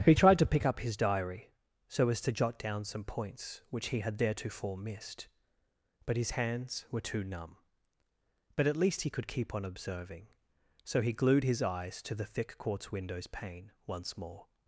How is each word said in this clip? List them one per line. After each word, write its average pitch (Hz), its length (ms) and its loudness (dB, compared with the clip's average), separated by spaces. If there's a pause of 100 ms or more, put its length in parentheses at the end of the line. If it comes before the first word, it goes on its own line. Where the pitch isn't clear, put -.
He 160 100 12
tried 190 240 8
to 160 60 6
pick - 200 2
up 131 140 0
his 113 180 -4
diary, 95 560 -2 (380)
so 123 200 4
as 117 140 0
to 127 100 0
jot 117 260 0
down 104 260 -4
some 104 200 -8
points - 640 -8
which 120 180 -4
he 113 120 -2
had 107 180 -4
theretofore 107 580 -2
missed; 104 520 -10 (760)
but 120 120 0
his 117 140 0
hands 123 600 -2
were 117 100 -2
too 104 240 -2
numb. 85 320 -8 (960)
But 143 120 4
at 147 100 2
least 180 260 2
he 151 80 0
could - 160 -4
keep - 280 -4
on 98 100 -2
observing; 90 600 -8 (580)
so - 160 2
he 113 120 2
glued 135 320 6
his 127 180 2
eyes 90 400 -4
to - 120 -6
the 104 100 -4
thick - 340 -6
quartz - 340 -4
windows 92 340 -6
pane 92 460 -12 (140)
once 90 300 -6
more. 85 320 -12 (180)